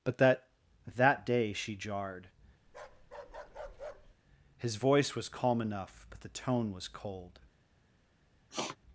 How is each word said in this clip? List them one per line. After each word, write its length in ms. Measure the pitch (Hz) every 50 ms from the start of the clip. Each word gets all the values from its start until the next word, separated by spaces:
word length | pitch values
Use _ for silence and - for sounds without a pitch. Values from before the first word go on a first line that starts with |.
| _
But 140 | - 123
that 280 | - 135 131 127 - _ _ _ _ _ _ _ _ _ - -
that 300 | 117 123 139 139 - 98
day 280 | - 120 123 113 107 98
she 220 | - - - 107
jarred. 520 | 95 - 107 101 101 98 95 95 92 92 - _ - - - - _ _ - - - - - - - - - - - - - - - - - - 571 587 539 - - 554 622 - - - - - _ _ _ - - - - -
His 180 | - - 117 107
voice 400 | 104 127 135 139 143 135 - -
was 140 | 117 107 -
calm 320 | - - - 127 120 117
enough, 440 | 110 107 104 98 92 - - - - -
but 100 | - -
the 80 | - 104
tone 440 | - - - 135 127 120 117 107
was 160 | 95 92 - -
cold. 520 | - - - 104 95 92 90 90 - - - - _ _ _ _ _ _ _ _ _ _ _ _ _ _ _ _ _ _ _ _ - - - - - _ _ -